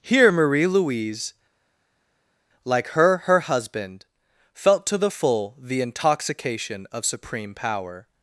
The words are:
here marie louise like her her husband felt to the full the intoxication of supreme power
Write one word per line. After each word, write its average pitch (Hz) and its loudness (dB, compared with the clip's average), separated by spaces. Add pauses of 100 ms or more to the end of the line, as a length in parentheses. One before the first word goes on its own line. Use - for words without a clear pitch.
here 247 6
marie 151 2
louise 123 -2 (1300)
like 123 -2
her 175 4 (100)
her 180 4
husband 107 -6 (480)
felt 196 2
to 208 -2
the 196 0
full 117 -2
the 131 -4
intoxication 120 -4
of 117 -6
supreme 107 -6
power 95 -8 (140)